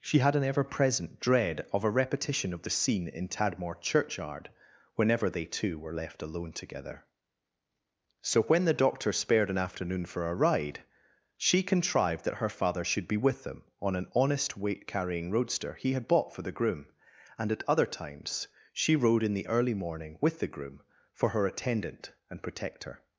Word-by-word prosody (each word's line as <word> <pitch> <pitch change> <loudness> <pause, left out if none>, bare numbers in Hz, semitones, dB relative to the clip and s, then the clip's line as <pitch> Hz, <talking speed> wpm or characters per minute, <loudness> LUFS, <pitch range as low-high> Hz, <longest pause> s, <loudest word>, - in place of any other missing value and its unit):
She 150 - +4
had 140 +1 +5
an 145 - +3
ever 135 +1 +2
present 135 -1 0
dread 120 -10 +2
of 100 +1 0
a 110 - +4
repetition 135 - 0
of 85 - -9
the - - -5
scene 90 -4 +2
in 90 - -6
Tadmor 90 -3 -3
churchyard - - -1 0.5
whenever 115 +1 +3
they 85 -2 -4
two 90 0 -3
were 80 +1 -9
left 80 0 -7
alone 80 +1 -7
together. - - -10 1.1
So 115 - +4
when 165 +9 +4
the 160 - +5
doctor 130 -7 +2
spared 105 0 +3
an 95 - 0
afternoon 90 0 -3
for 85 0 -4
a 85 - -2
ride, 75 -4 +1 0.6
she 185 - +5
contrived 170 - +2
that - - -3
her - - +1
father - - -1
should - - 0
be 105 - 0
with 135 +4 +2
them - - -10 0.2
on 100 -2 -1
an 90 0 -4
honest 135 +1 +2
weight 100 0 -4
carrying 90 -3 -3
roadster 115 +5 -1
he 130 0 -1
had 130 -3 -4
bought - - +3
for - - -8
the - - -5
groom, - - -1 0.5
and 110 -1 -1
at 110 - -3
other - - +5
times 75 0 -6 0.2
she 155 - +4
rode 115 -5 +4
in 105 -1 +1
the 100 - -3
early 120 +1 +2
morning 80 -4 -7
with 160 +1 +2
the - - -1
groom 70 0 -11 0.3
for - - +1
her 105 -3 +1
attendant 110 +3 -3 0.2
and - - -11
protector. - - -8
105 Hz, 185 wpm, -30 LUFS, 85-130 Hz, 1.1 s, had